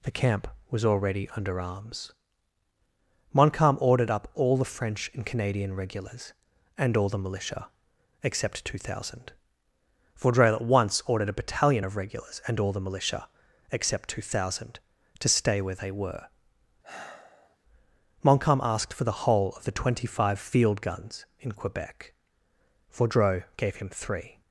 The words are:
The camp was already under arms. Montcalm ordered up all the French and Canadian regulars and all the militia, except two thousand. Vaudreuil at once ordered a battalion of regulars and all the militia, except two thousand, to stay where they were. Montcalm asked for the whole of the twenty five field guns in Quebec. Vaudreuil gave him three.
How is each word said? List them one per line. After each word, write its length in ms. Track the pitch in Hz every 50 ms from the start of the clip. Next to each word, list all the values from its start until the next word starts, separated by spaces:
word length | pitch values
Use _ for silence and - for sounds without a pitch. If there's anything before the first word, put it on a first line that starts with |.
| -
The 80 | -
camp 360 | - - - 127 107 98 - - - - - _
was 120 | 127 107 113
already 460 | 110 104 98 101 98 95 98 98 - -
under 260 | 113 98 98 90 92
arms. 500 | 90 90 92 98 104 110 - - - - _ _ _ _ _ _ _ _ _ _ _ _ _ _ _ _ _ _ _ _ _ _ _ _ -
Montcalm 440 | 139 147 151 - - 160 147 139 -
ordered 300 | 135 127 123 123 120 113
up 200 | 110 104 - - _
all 240 | - 139 123 135
the 80 | 131 131
French 460 | - - - 127 110 107 - - - -
and 120 | - 104
Canadian 500 | - - 117 101 101 101 101 101 98 95
regulars 580 | 95 95 95 - 101 95 104 - 123 - - - _ _ _ _ _ _ _ _
and 200 | - 175 123 110
all 120 | 110 101 101
the 100 | 101 98
militia, 480 | 95 95 95 - - - - - - - _ _ _ _ _ _ _ _ _ _ -
except 420 | 135 - - - - - - -
two 140 | - - 95
thousand. 540 | - - - - - - - 120 - - - _ _ _ _ _ _ _ _ _ _ _ _ _ _ _ _ -
Vaudreuil 360 | - 131 117 123 123 113 110
at 80 | 110 120
once 400 | 117 131 127 113 101 - - -
ordered 240 | - 120 110 104 101
a 40 | 107
battalion 520 | - - - - - 147 147 139 110 95
of 140 | 95 101
regulars 440 | 107 95 107 - 110 - - - - -
and 120 | - 117 107
all 140 | 101 101 98
the 80 | 101
militia, 460 | 95 95 95 92 - - - - - _ _ _ _ _ _ _ _ -
except 380 | - 117 - - - 98 - -
two 120 | - -
thousand, 580 | - - - 107 92 92 - - - - - - _ _ _ _ _ _ _ -
to 100 | - -
stay 320 | - - - - 104 101
where 160 | 95 95 92
they 140 | - 104 98
were. 320 | 95 101 101 87 - - - - _ _ _ _ _ _ _ _ _ _ _ - - - - - - - - - _ _ _ _ _ _ _ _ _ _ _ _ _ _ _ _ _ _ -
Montcalm 360 | 143 139 131 - 151 143 135 135
asked 300 | 120 110 110 - - -
for 100 | - 127
the 200 | 113 104 - -
whole 300 | 135 113 104 98 92 -
of 60 | - -
the 80 | -
twenty 360 | 98 - - 127 120 - 120
five 320 | 113 - - 107 101 101 95
field 420 | - - - 127 117 107 104 98
guns 440 | - 98 87 - - 110 - - - _ _ _
in 120 | - 127
Quebec. 600 | - - - 98 - - 78 - - _ - - _ _ _ _ _ _ _ _ _ _ _ _ _ _ _ _
Vaudreuil 520 | - - 123 113 - 123 104 98 95 90 - _ _
gave 200 | - 117 101 -
him 140 | - 101 92
three. 480 | - - - - 104 85 87 - - _ _ _